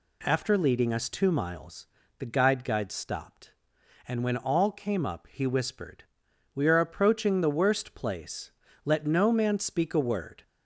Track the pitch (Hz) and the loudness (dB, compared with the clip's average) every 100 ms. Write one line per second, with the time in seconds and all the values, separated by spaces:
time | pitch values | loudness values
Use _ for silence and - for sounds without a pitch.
0 | _ _ - 156 - 202 156 120 117 113 | _ _ -2 -2 2 2 2 2 2 0
1 | - - 190 156 87 87 85 - - _ | -4 0 0 2 -2 -8 -14 -20 -20 _
2 | _ _ 123 135 131 135 127 107 101 - | _ _ -4 2 4 2 -2 -2 -2 -8
3 | - 90 - _ - _ _ _ _ _ | -8 -8 -8 _ -20 _ _ _ _ _
4 | - 120 123 123 - 151 208 - - 202 | -8 -4 -2 -2 0 0 0 -2 -4 -2
5 | 123 85 - - 131 131 123 - 80 - | -2 -6 -12 -4 0 0 -2 -10 -16 -16
6 | - _ _ _ _ - 147 165 165 - | -20 _ _ _ _ 0 4 4 2 2
7 | 202 226 208 190 160 147 196 214 - - | 2 2 0 2 2 2 2 0 -6 -8
8 | 120 92 80 - - _ _ _ 143 151 | -6 -6 -10 -14 -16 _ _ _ -2 0
9 | 147 165 214 226 214 208 - - 165 160 | 2 2 2 2 2 0 -2 -4 0 0
10 | 123 104 78 - _ _ | 0 -2 -4 -16 _ _